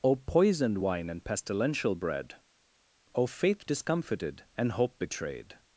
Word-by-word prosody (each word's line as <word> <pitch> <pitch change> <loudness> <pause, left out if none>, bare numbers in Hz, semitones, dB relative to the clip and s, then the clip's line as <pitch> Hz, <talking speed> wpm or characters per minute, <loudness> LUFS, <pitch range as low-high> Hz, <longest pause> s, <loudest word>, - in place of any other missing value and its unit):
O 130 +1 +6
poisoned 145 - +4
wine 90 -3 -1
and 85 +1 -8
pestilential 105 +4 0
bread! 85 - -4 0.8
O 125 - +3
faith 195 +10 0
discomfited 160 +3 -2
and 120 +1 +1
hope 125 +1 0
betrayed! - - -6
125 Hz, 125 wpm, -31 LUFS, 100-155 Hz, 0.8 s, O